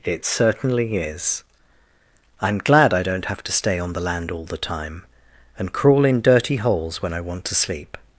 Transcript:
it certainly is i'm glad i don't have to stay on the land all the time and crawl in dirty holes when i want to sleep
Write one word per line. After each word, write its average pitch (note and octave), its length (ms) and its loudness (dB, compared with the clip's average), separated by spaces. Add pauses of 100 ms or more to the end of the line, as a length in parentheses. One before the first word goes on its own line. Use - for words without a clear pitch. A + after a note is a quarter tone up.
it F2 220 -4
certainly A#2 720 0
is D#2 460 -6 (960)
i'm G2+ 160 0
glad C#3+ 360 6
i F2+ 100 2
don't F#2 220 -2
have - 180 -6
to G2 80 -8
stay F#2 260 0
on F2 160 -4
the F2 60 -4
land F2 320 -4
all E2 140 -8
the E2 120 -8
time D#2+ 460 -8 (540)
and - 160 -4
crawl C#3+ 320 4
in B2+ 160 2
dirty B2+ 340 4
holes F#2 460 -2
when F2 120 -4
i F2 80 -4
want F2 240 -8
to - 100 -6
sleep - 420 -4 (200)